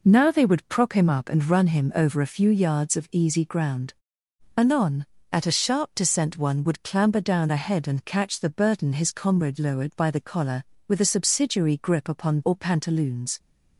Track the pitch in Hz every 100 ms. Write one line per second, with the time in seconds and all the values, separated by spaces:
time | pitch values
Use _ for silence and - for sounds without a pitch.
0 | 196 226 294 311 233 175 _ - 240 202
1 | 170 135 - 160 147 180 180 156 139 170
2 | 156 147 139 - 202 208 175 147 147 -
3 | 156 180 165 160 156 170 151 127 131 _
4 | _ _ _ _ - - 247 294 180 139
5 | 143 - _ 175 170 - - 262 302 -
6 | 180 - 156 170 143 139 151 151 - 190
7 | 214 208 185 175 156 147 156 190 147 139
8 | - 196 196 - - 151 208 214 147 139
9 | 165 - 196 185 151 139 147 135 143 -
10 | 160 151 - 180 139 127 - - - 196
11 | 202 196 - - 285 202 160 147 - 165
12 | - 156 160 151 175 180 170 165 170 160
13 | 143 123 123 - _ _ _